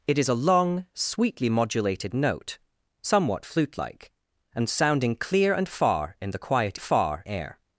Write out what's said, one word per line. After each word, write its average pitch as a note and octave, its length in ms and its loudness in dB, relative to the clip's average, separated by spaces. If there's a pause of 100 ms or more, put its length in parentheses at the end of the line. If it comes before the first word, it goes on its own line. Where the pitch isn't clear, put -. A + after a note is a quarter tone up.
It C#3+ 100 2
is C#3+ 100 2
a C3 60 2
long, F3+ 520 2 (100)
sweetly - 540 -2
modulated G#2+ 640 0
note, B2 440 -2 (440)
somewhat E3 440 2
flute - 320 -2
like, - 340 -10 (440)
and A#2 120 0
sounding C#3 480 2
clear G3 380 0
and F#3 160 -2
far F2+ 500 0
in G2 120 -6
the F#2+ 80 -8
quiet A#2 420 -2
far E2+ 500 0
air. F#2+ 320 -8 (180)